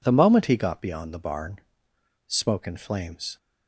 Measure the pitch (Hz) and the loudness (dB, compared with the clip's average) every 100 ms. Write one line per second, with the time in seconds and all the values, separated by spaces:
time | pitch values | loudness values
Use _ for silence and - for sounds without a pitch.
0 | 135 127 190 233 - 120 95 80 98 80 | 4 6 6 6 4 0 0 -4 -8 -8
1 | 80 82 78 76 78 98 _ _ _ _ | -10 -10 -8 -6 -8 -12 _ _ _ _
2 | _ _ _ - - 104 - 87 - 101 | _ _ _ -4 -2 -4 -6 -12 -8 -8
3 | 85 82 - - _ _ | -8 -12 -16 -16 _ _